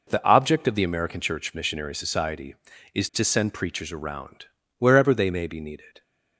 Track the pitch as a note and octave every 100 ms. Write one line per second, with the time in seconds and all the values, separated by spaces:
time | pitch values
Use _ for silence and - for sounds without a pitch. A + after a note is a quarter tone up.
0 | _ G#2+ - A#2 C3+ D#3 - G#2 F2+ E2+
1 | E2+ F2 - D#2 - D#2+ D#2+ D#2 D2+ D2
2 | - F#2+ D#2+ D2+ C#2 - _ - - -
3 | G2+ - A2 A2+ G#2+ - F2+ - D#2 D#2+
4 | D2+ D2 C2 - - _ _ _ B2 C3+
5 | C3+ A2 F#2+ F2 E2 D#2+ D2+ D2+ - -
6 | _ _ _